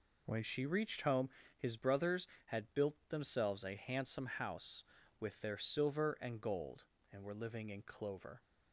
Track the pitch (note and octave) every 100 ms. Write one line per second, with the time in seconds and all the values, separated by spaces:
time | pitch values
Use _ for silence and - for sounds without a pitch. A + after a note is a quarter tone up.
0 | _ _ - A2 G#2+ - C#3 F#3 A3 -
1 | D3 C3 C3 - - _ B2 A2+ C3 C#3
2 | E3+ F3+ - - - A2+ A2 - D3 D3+
3 | _ D#3 C#3 B2+ G#2 G2 F#2+ G2+ - C3
4 | C3 - B2+ - A2+ F2 - - - -
5 | - _ G#2+ - G#2+ G#2 - - D3 D3
6 | D#3 - B2 A2+ A2+ F#2 C#2 - - _
7 | _ G2+ G2+ G#2 A2+ A2+ A2 G2+ - -
8 | G#2 F#2+ - - _ _ _